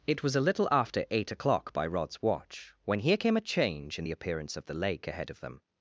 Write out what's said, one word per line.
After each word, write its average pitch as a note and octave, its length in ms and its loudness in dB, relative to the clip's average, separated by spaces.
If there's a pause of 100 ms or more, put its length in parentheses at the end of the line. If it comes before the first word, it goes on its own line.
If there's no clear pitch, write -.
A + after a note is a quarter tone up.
It D3+ 160 0
was C3+ 120 0
a C3+ 60 4
little F#3+ 300 2
after B2 400 2
eight G#2+ 200 0
o'clock A2 420 2
by D#2 120 2
Rod's E2 360 -2
watch - 520 -2 (120)
when G#2 140 2
here D#3+ 180 4
came A3+ 200 2
a A3 40 2
change D#2 580 -2
in E2 80 -4
the D#2+ 80 -2
appearance D#2+ 440 -4
of D2+ 120 -10
the D2+ 80 -8
lake F2+ 320 -2
ahead E2 240 -6
of - 100 -14
them. B1+ 180 -12 (220)